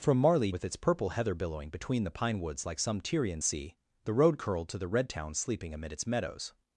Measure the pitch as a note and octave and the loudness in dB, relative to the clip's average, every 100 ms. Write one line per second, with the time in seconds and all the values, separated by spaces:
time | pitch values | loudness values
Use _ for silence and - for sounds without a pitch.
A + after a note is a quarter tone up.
0 | - B2+ D3 E3+ G#2 F2+ F#2 - - F3 | 6 6 6 6 4 0 -4 0 2 2
1 | G2 A#2 A2 E2+ F2+ D#2 D2+ - - B2 | 0 0 0 0 -2 -4 -6 -8 -2 0
2 | F#2 - A#2 G#2+ E2 D2 F2 E2 - G#2 | 0 -2 -2 0 -4 -6 -6 -4 -2 -2
3 | - E3+ A2 D#2+ - D#2 D2 _ _ _ | -2 0 0 -2 -4 -4 -8 _ _ _
4 | - A2 D#3+ D3+ - F2+ E2 G2+ F2+ A2+ | -2 6 6 4 -2 -2 -4 -6 0 0
5 | C3 E2 D#2 D#2+ - G#2 E2+ D#2 D#2+ D2+ | 0 -6 -6 -6 -4 -4 -4 -8 -8 -6
6 | A#2 A#2+ F2+ - - _ _ | -2 -2 -2 -6 -14 _ _